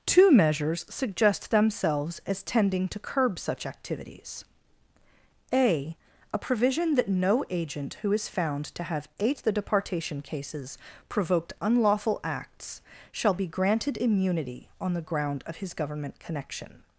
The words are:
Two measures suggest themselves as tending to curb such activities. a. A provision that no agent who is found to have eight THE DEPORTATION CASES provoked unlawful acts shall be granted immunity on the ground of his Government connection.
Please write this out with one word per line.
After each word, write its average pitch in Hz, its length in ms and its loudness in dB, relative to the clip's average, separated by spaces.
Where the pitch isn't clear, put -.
Two 381 260 8
measures 156 580 4
suggest - 600 0
themselves 170 720 0
as - 180 -4
tending 190 460 2
to 208 100 -8
curb 240 380 0
such - 280 -6
activities. - 800 -10
a. 170 420 2
A 202 60 -2
provision 269 560 0
that 247 140 2
no 190 400 2
agent 156 520 -4
who 202 120 0
is 214 160 -4
found 147 340 -2
to - 100 -8
have 156 260 -4
eight 254 240 -2
THE 214 80 2
DEPORTATION 190 680 -2
CASES 143 560 -10
provoked 175 500 0
unlawful 214 640 2
acts - 580 -8
shall 196 220 2
be 180 140 -2
granted 208 500 0
immunity 180 720 0
on 180 140 -2
the 170 80 -2
ground 147 460 -2
of 160 80 -8
his 185 180 -8
Government 147 460 -6
connection. - 640 -10